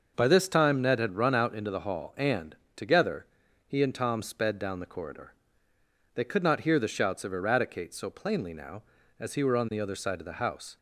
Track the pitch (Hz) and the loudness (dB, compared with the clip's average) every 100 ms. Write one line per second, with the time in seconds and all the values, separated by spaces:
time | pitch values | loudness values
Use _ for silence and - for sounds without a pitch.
0 | _ - 123 185 185 165 151 139 127 120 | _ 0 6 6 6 4 4 4 2 2
1 | 113 92 123 123 117 107 101 95 101 87 | 0 2 2 4 0 -2 -4 -4 -2 -4
2 | 71 - 143 107 78 - _ - 107 170 | -6 -2 0 0 -4 -18 _ -14 2 4
3 | 107 73 - _ _ _ _ 139 139 127 | 4 -4 -12 _ _ _ _ 0 0 0
4 | 123 113 104 - 110 101 98 92 90 - | -2 -2 -6 -2 -2 -2 -6 -6 -8 -8
5 | 78 - - _ _ _ _ _ _ _ | -10 -12 -18 _ _ _ _ _ _ _
6 | _ - 123 202 170 147 156 160 107 - | _ -6 -2 0 2 2 2 2 2 0
7 | 104 90 104 92 101 123 117 - 85 - | 0 0 -6 -2 2 2 0 -4 -10 -10
8 | 98 - 190 208 90 78 69 101 _ _ | -10 -8 -4 -4 -4 -10 -12 -14 _ _
9 | _ _ 110 - 139 123 113 107 101 95 | _ _ -6 -2 2 2 0 -2 -4 -4
10 | 98 90 82 80 117 71 - - | -4 -4 -8 -4 -4 -4 -16 -16